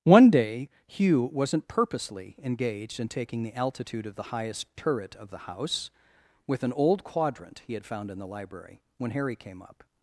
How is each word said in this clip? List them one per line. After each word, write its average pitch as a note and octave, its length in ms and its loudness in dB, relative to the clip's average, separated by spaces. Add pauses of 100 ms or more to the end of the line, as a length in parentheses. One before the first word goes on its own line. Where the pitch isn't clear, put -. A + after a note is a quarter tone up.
One A3+ 280 12
day A#2+ 380 2 (180)
Hugh D#3 440 2
wasn't C#3+ 360 -2
purposely G2 760 -4
engaged A#2 580 -6
in A#2 80 -4
taking A#2 360 -6
the A2 100 -8
altitude A#2+ 540 -6
of G2 80 -12
the G#2 80 -10
highest A2+ 420 -8 (100)
turret A#2+ 400 -4
of G2+ 140 -16
the F#2+ 100 -14
house, - 520 -8 (560)
with C3 160 -2
an B2 100 -2
old D#3+ 300 2
quadrant B2 640 -6
he A#2 80 -6
had G#2 100 -10
found G#2 240 -8
in F#2+ 80 -10
the G2 80 -10
library, F#2+ 560 -14 (160)
when A#2+ 140 -6
Harry C3+ 260 -4
came F#2 260 -18
up. - 220 -20 (200)